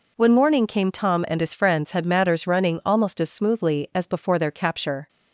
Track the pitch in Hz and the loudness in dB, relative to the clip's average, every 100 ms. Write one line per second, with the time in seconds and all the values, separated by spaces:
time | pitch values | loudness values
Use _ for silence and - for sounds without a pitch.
0 | _ - 233 240 294 294 220 208 190 - | _ 0 4 6 4 2 0 0 -2 0
1 | 202 175 175 160 165 - 196 160 151 185 | 0 0 -2 -2 -4 0 0 0 -2 -4
2 | 170 180 185 165 - 180 185 165 - 214 | 0 0 2 0 0 0 0 -2 0 0
3 | 202 - 165 - 208 226 170 147 143 180 | 0 -2 -4 -2 -2 0 0 -2 -2 -6
4 | 175 180 - 175 151 - 175 - - 135 | -4 -6 -2 0 -2 -2 -4 -2 -6 -6
5 | 139 _ _ | -10 _ _